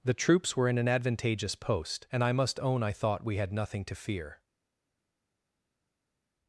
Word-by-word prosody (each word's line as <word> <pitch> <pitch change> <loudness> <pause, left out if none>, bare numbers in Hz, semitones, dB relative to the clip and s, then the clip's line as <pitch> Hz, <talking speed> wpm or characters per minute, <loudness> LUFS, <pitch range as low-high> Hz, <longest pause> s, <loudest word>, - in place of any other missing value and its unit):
The 125 -1 +2
troops 170 -2 +4
were 125 -1 +4
in 125 -1 +2
an 120 - +1
advantageous 115 -5 +1
post, - - -3
and 125 -1 +1
I 120 - +3
must 130 -1 +1
own 130 -2 +1
I 105 -1 0
thought 105 0 -1
we 110 -4 -3
had 100 -1 -3
nothing 105 -2 -4
to - - -8
fear." 95 -2 -7
115 Hz, 165 wpm, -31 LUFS, 105-125 Hz, -, troops